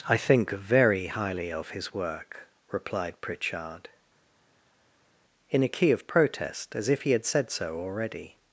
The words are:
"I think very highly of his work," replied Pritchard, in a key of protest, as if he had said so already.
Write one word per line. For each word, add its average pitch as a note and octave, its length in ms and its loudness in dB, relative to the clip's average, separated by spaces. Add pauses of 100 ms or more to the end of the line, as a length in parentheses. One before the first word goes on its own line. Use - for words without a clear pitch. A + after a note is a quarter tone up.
"I A#2 80 6
think A#2+ 340 4
very G2+ 560 4
highly F2+ 440 -4
of D#2+ 200 -6
his - 220 -10
work," E2 540 -6 (240)
replied F#2 500 -6
Pritchard, E2+ 680 -8 (1600)
in C3+ 140 4
a B2+ 40 0
key D#3+ 240 2
of - 160 0
protest, - 680 0
as G#2+ 120 -2
if C#3 160 0
he C#3 100 2
had A2+ 120 2
said C#3 260 -2
so E2 280 -6
already. F#2+ 600 -8 (140)